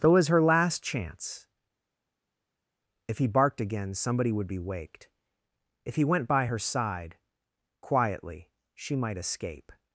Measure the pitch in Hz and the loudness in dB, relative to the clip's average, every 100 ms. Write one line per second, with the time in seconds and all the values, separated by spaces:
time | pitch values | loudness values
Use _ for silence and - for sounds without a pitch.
0 | 156 185 151 165 160 165 170 - - 127 | 8 6 6 4 6 4 2 -2 -6 -6
1 | 82 - - - - _ _ _ _ _ | -6 -10 -12 -12 -18 _ _ _ _ _
2 | _ _ _ _ _ _ _ _ _ _ | _ _ _ _ _ _ _ _ _ _
3 | - 110 127 131 139 - 104 107 98 95 | -8 -2 2 4 2 2 -4 -4 -4 -4
4 | 123 123 120 104 92 95 90 92 76 - | -2 0 0 0 -2 -6 -6 -8 -10 -18
5 | - _ _ _ _ _ _ _ - 151 | -20 _ _ _ _ _ _ _ -8 -2
6 | 143 175 117 139 123 113 - 131 110 90 | 0 0 2 0 0 -2 -4 -2 -4 -6
7 | 85 - _ _ _ _ _ _ - 135 | -10 -16 _ _ _ _ _ _ -2 0
8 | 113 95 85 82 - _ _ - - 139 | 2 -2 -8 -14 -16 _ _ -16 -6 -4
9 | 117 95 87 - 87 78 - - _ | -2 -4 -6 -6 -8 -10 -20 -20 _